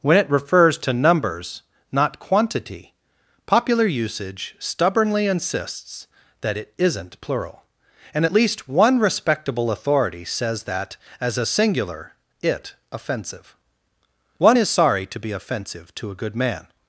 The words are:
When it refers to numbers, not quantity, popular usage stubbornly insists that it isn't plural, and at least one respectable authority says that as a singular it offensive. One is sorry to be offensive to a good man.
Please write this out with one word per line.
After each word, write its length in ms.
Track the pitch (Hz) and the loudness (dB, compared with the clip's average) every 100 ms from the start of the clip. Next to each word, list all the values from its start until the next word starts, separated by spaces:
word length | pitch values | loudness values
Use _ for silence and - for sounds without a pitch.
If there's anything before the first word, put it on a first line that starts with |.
When 160 | 143 185 | 6 4
it 120 | 160 | 4
refers 480 | 143 - 180 165 - | 0 4 6 6 4
to 140 | - | -2
numbers, 680 | 123 147 175 110 85 87 - _ _ _ | 4 4 4 0 -6 -10 -14 _ _ _
not 280 | 135 147 - | -2 -2 -2
quantity, 760 | - 196 226 120 - 90 - _ _ _ _ _ | 0 0 2 -4 -6 -14 -16 _ _ _ _ _
popular 400 | - 220 233 233 | 2 2 2 0
usage 680 | 220 127 110 - 95 98 - - | 2 0 -4 -4 -10 -10 -14 -10
stubbornly 680 | - - 175 190 214 208 208 | -10 0 2 2 0 0 0
insists 800 | 185 - 107 85 - - - - _ _ _ | -2 -2 -6 -6 -12 -16 -18 -20 _ _ _
that 160 | 113 101 | -6 -6
it 160 | 107 - | -8 -2
isn't 440 | 180 113 90 - | 0 0 -10 -14
plural, 420 | - 127 82 - _ _ _ _ - | -6 -6 -6 -12 _ _ _ _ -8
and 120 | 151 | -2
at 80 | 160 | 2
least 380 | 196 233 - - | 2 2 -2 -4
one 300 | 143 226 262 | 2 4 4
respectable 720 | 208 - - 151 - 120 117 | 2 0 -2 -2 -2 -2 -2
authority 520 | 104 - 143 104 85 | -2 0 2 2 -4
says 400 | 85 - 117 113 | -10 -6 -4 -4
that 340 | - 92 98 - - - | -6 -6 -6 -14 -20 -6
as 180 | 123 117 | -4 -2
a 80 | |
singular 680 | 113 - 220 151 92 80 78 _ _ _ | -2 0 2 0 -4 -8 -14 _ _ _
it 340 | 170 104 - - _ | -2 -2 -8 -20 _
offensive. 640 | 117 - 123 101 90 - _ _ _ _ _ _ _ _ _ | -12 -6 -6 -8 -14 -18 _ _ _ _ _ _ _ _ _
One 200 | 185 | 6
is 140 | 247 214 | 6 2
sorry 400 | - 156 98 95 | 4 4 2 -2
to 120 | 113 | -8
be 120 | 110 | -6
offensive 640 | 98 - 117 98 85 85 | -8 -6 -8 -6 -14 -14
to 160 | - 107 | -10 -10
a 40 | |
good 200 | 92 110 | -6 -6
man. 320 | 110 127 101 - _ | -2 -2 -2 -12 _